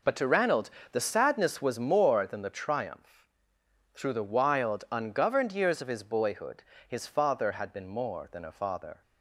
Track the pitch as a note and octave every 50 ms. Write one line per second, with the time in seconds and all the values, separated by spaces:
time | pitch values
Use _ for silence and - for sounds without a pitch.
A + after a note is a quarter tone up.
0 | _ C#3 C3 - C3+ B2+ D3 F#3+ A#3+ A#3+ D#3+ A2+ G#2 - - - - - - -
1 | - - - A3 B3 D4 C#4+ A3+ F#3 D3+ - - C#3 C3+ A#2+ A2+ A#2+ C3+ F3 G#3
2 | G3+ D3 A#2+ G#2 G2 F#2+ - G#2 G2 G2 - - - - D3 C#3 G#2+ E2+ - -
3 | _ - _ _ _ _ _ _ _ _ _ _ _ _ _ _ _ _ _ -
4 | - C#3 A#2+ A2+ G#2 G2 G#2+ B2 C3 D3 D3 C3+ B2 A2 G#2 G2+ - _ A#2+ A#2
5 | A2+ A2 G2+ C3+ D#3 G#3+ B3+ C4+ C4 A3 F#3+ G3+ F#3+ F3+ E3 - C3+ B2 B2 G#2+
6 | G#2 G#2 A2+ A2 A2+ G#2 G2 - E2 C2 - - _ _ - - - _ B2+ A#2
7 | - - - D3 D3 D3 C3 - A#2+ G#2 G2 G2+ G#2 F#2+ - G2+ F#2+ F#2 G2 A#2
8 | B2+ A2+ F#2 D#2+ C#2+ - - F2 E2 D#2+ - - G#2 G2 F#2 E2+ - D#2 - -
9 | _ _ _ _